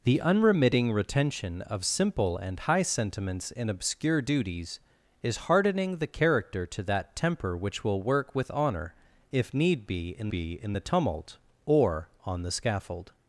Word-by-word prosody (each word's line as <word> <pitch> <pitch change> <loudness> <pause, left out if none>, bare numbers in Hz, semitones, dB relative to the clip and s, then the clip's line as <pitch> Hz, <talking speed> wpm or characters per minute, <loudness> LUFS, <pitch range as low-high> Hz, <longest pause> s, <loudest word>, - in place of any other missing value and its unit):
The 130 +5 +4
unremitting 155 - +5
retention 105 -5 -1
of 105 -4 -6
simple 115 - +2
and 95 -1 -7
high 155 +5 +3
sentiments 100 - -2
in 120 -2 -5
obscure 150 - 0
duties 95 -12 -2 0.4
is 120 -2 -3
hardening 190 +1 +3
the 155 -2 -2
character 150 - +1
to 105 - -8
that 100 -1 -2
temper 160 - -1
which 100 +3 -5
will 100 -3 0
work 135 +5 0
with 130 -1 -2
honor, 145 -1 -2 0.4
if 125 -2 -1
need 150 - +2
be 90 -2 -6
in 110 -2 -5
be 85 -4 -5
in 105 -2 -5
the 100 - -3
tumult, - - -1 0.3
or 85 - +3 0.2
on 90 -2 -5
the 90 - -6
scaffold. 95 -4 -3
115 Hz, 160 wpm, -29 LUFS, 95-150 Hz, 0.4 s, unremitting